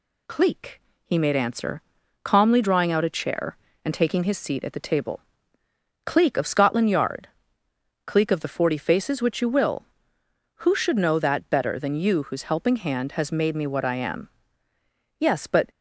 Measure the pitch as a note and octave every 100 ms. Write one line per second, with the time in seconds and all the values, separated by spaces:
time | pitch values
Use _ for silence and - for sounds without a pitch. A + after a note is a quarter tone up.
0 | _ _ - - F4 - - - _ _
1 | _ E3+ D3+ C#3+ A#2+ - - D#3+ _ _
2 | _ _ - G3+ G#3+ A#3+ G3 F#3 F3 D#3+
3 | E3 - - - - - _ _ D#3+ -
4 | D#3+ F3+ F3 G3+ - C3+ - C3+ - D3+
5 | - - _ _ _ _ _ _ _ _
6 | - - E4 - - - G3+ A#3 A3 F3
7 | A2+ - - _ _ _ _ _ _ _
8 | - G3+ G#3+ F3 D3 - E3+ D3+ - F3+
9 | - C#4 A#3+ - A#3+ C4+ F3+ - _ _
10 | _ _ _ _ _ _ F4 G4 - A#3+
11 | E3+ D#3+ D3+ C#3 - C#3+ B2 G#2 C#3+ D3
12 | F#3+ F3+ C#3 C3+ - D#3+ A#3+ B3 D#3 C3
13 | C3+ - D3+ D#3+ D#3+ D#3 D3 C#3 C3 B2+
14 | A#2 - - _ _ _ _ _ _ _
15 | _ _ D#4 E3+ - E3+ - _